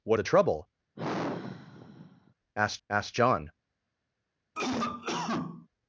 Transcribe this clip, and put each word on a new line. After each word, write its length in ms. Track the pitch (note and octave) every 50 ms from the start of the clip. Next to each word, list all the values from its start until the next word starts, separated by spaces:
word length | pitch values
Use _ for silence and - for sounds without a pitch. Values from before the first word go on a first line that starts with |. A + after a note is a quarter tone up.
| _
"What 160 | G#2 A2
the 100 | G#2+
trouble?" 460 | F#2+ - - F#3 G3 C3 E2 D2+ - _ _ _ _ _ _ - - - - - - - - - - - - - - - - - - - - - - - - - _ _ _ _ _ _ _
asked 240 | G#2 G#2 G#2 - - _ _
asked 240 | G#2 G#2 G2 -
John. 400 | - - A#2 B2+ A#2 E2 D#2 - _ _ _ _ _ _ _ _ _ _ _ _ _ _ _ _ _ _ _ _ _ - - C4 - A3+ - - - - - - E3+ - E3+ - G#3 - - - - - - _ _ _ _